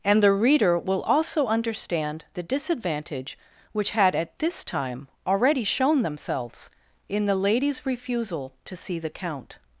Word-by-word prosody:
And 205 +2 +5
the 200 -1 +8
reader 205 -3 +5
will 190 +2 -1
also 310 -2 +2
understand 180 -9 -1
the 180 - -5
disadvantage 170 - -3 0.3
which 210 -1 +1
had 195 -4 +4
at 165 - -3
this 330 +3 -1
time 130 0 -3 0.2
already 250 +8 +3
shown 265 +7 +3
themselves 145 - -4 0.4
in 205 +1 -1
the 200 -1 +2
lady's 240 +10 +1
refusal 235 - -3
to 185 - -9
see 180 -1 -4
the 160 -1 -4
count. 155 -5 -8
200 Hz, 145 wpm, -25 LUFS, 165-245 Hz, 0.4 s, the